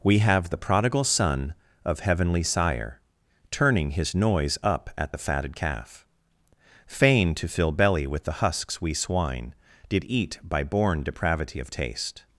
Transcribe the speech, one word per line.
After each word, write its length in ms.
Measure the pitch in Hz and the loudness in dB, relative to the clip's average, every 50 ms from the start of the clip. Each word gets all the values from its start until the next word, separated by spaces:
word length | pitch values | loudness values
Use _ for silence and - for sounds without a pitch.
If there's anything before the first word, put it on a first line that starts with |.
| - | 6
We 140 | 101 104 104 | 6 4 6
have 300 | 107 98 95 95 87 85 | 6 4 4 4 2 -2
the 80 | 82 | -6
prodigal 460 | - - - 98 101 110 127 - 139 139 | -6 -2 2 2 2 2 2 0 0 0
son 500 | - - - 107 80 69 67 67 71 80 _ _ _ _ _ _ | 2 2 2 2 2 2 0 -2 -6 -8 _ _ _ _ _ _
of 140 | - 85 - | -4 -4 -2
heavenly 440 | - 101 87 82 90 87 87 87 85 | 0 0 2 2 2 2 2 0 0
sire, 580 | - - 90 85 85 69 58 55 55 - _ _ _ _ _ _ _ _ _ _ _ | 0 0 0 0 0 0 -2 -6 -10 -12 _ _ _ _ _ _ _ _ _ _ _
Turning 400 | - - 143 139 127 92 76 73 | -2 2 4 4 4 4 2 0
his 240 | 71 - 80 - - | -2 -2 -2 0 0
noise 420 | 90 104 113 101 80 71 71 - - - | 2 2 4 2 2 0 0 -2 -2 0
up 260 | 104 87 - - - - | 0 0 0 -4 -10 -6
at 160 | - 78 - | -6 -6 -6
the 60 | - | -6
fatted 400 | - - - 73 69 69 69 71 | -8 -4 -2 -2 -2 -2 -6 -6
calf, 500 | - 82 78 67 55 - - - - _ _ _ _ _ _ _ _ _ _ _ _ _ _ - - _ | -6 -4 -4 -4 -6 -10 -16 -20 -20 _ _ _ _ _ _ _ _ _ _ _ _ _ _ -20 -20 _
Fain 480 | - - - 139 135 135 120 92 82 78 | -18 0 4 4 6 6 6 4 2 2
to 120 | - - 85 | -2 -4 -4
fill 240 | - - 85 80 | 0 0 0 0
belly 340 | 76 78 101 101 95 80 69 | 2 2 2 2 2 0 -2
with 180 | 67 73 73 _ | -2 -4 -4 _
the 80 | - | -6
husks 500 | 80 - 113 90 82 - - - - - | -4 0 -2 0 0 -2 -6 -8 -8 -6
we 100 | 92 80 | -4 -4
swine 600 | 76 - - - 90 90 85 69 65 60 58 62 - _ _ _ - _ - - | -4 -4 -4 -2 -2 -2 0 -2 -4 -6 -8 -12 -14 _ _ _ -20 _ -8 -2
Did 160 | 101 95 - | -2 -2 -2
eat 320 | - 123 123 95 - - - | 0 -2 -2 -2 -4 -6 -16
by 220 | - 87 80 73 71 | -8 -4 -2 -2 -2
born 380 | 71 101 104 107 98 85 76 | 0 0 0 2 2 0 0
depravity 580 | 69 - 82 - - 85 82 78 78 - - - | -2 -6 -6 -2 0 0 0 0 -2 -6 -6 -10
of 120 | 65 - | -10 -8
taste! 540 | - - 73 58 - - - - - - _ _ _ | -6 -6 -6 -6 -6 -8 -10 -10 -10 -14 _ _ _